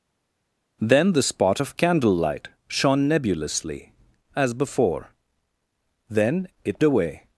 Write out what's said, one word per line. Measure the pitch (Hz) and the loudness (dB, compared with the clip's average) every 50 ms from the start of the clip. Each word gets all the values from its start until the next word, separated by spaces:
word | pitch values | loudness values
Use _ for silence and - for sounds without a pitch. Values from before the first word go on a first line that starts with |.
| _ _ _ _ _ _ _ _ _ _ _ _ _ _ _ _ | _ _ _ _ _ _ _ _ _ _ _ _ _ _ _ _
Then | 110 113 127 139 165 202 | 2 2 4 4 4 2
the | 180 139 120 | 2 2 0
spot | - - - 101 92 98 - | 0 0 0 2 2 2 0
of | 143 - - | -4 -6 -2
candlelight | - 170 175 175 160 123 107 92 85 82 76 73 - - - _ _ _ _ | -2 0 0 2 2 2 2 2 2 0 -2 -4 -6 -12 -18 _ _ _ _
shone | - - - 139 135 139 139 143 | -6 0 2 2 2 2 0 0
nebulously | 160 160 131 104 87 78 76 73 - - - 80 73 67 - _ _ _ _ _ _ _ _ _ _ | 0 0 0 0 -2 -2 -4 -6 -6 -8 -8 -8 -10 -12 -14 _ _ _ _ _ _ _ _ _ _
as | 143 139 123 117 | -4 -4 -4 -2
before; | 123 143 - - - 123 92 78 64 - - _ _ _ _ _ _ _ _ _ _ _ _ _ _ _ _ _ _ _ _ | -4 -6 -4 0 0 0 0 0 -4 -8 -16 _ _ _ _ _ _ _ _ _ _ _ _ _ _ _ _ _ _ _ _
then | 104 107 104 113 151 190 185 - _ _ _ | 0 0 0 2 0 -4 -6 -8 _ _ _
it | - 98 - 151 | -8 -2 2 2
away. | 151 139 107 85 78 67 - _ _ _ | 2 4 2 0 -2 -6 -12 _ _ _